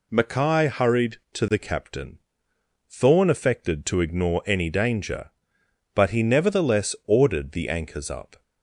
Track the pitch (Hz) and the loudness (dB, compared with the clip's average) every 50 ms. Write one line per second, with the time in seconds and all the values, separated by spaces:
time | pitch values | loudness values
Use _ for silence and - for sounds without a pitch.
0 | _ _ 110 113 113 - - 127 143 156 160 160 156 139 - - 127 120 120 123 | _ _ -2 -2 0 0 -2 -2 0 0 2 0 0 0 0 0 2 2 2 2
1 | 120 117 117 _ _ _ _ - 117 101 107 104 - - - 69 - _ - 67 | 0 -2 -4 _ _ _ _ -4 -2 0 -2 -4 -2 -6 -6 -6 -6 _ -12 -12
2 | 69 64 - _ _ _ _ _ _ _ _ _ _ _ _ _ _ _ - - | -12 -12 -16 _ _ _ _ _ _ _ _ _ _ _ _ _ _ _ -6 2
3 | - 127 156 180 196 175 139 - - 135 117 - _ - 80 73 - - 101 90 | 4 6 6 6 4 2 0 0 0 -2 -2 -2 _ -4 -4 -4 -4 -4 -2 0
4 | 87 78 82 90 90 87 85 85 - - 101 92 87 80 78 95 107 123 117 104 | -2 0 0 -2 0 0 0 -2 0 -2 -2 -2 -2 -2 -2 -2 -2 -2 -2 -4
5 | 87 - 65 - - - _ _ _ _ _ _ _ _ _ _ _ _ _ 104 | -6 -8 -10 -10 -10 -16 _ _ _ _ _ _ _ _ _ _ _ _ _ 0
6 | 101 95 113 117 113 113 123 147 175 208 202 196 175 131 110 104 - - - - | 0 2 2 0 2 2 2 2 2 2 0 0 0 2 0 0 0 -4 -10 -10
7 | _ - 104 123 139 139 95 73 69 67 - 87 78 58 80 85 78 - - 76 | _ 2 4 4 4 4 2 -4 -6 -6 -6 -6 -4 -4 -4 -4 -6 -6 -10 -12
8 | 71 - 67 - - _ - _ _ _ _ _ | -10 -8 -10 -10 -12 _ -20 _ _ _ _ _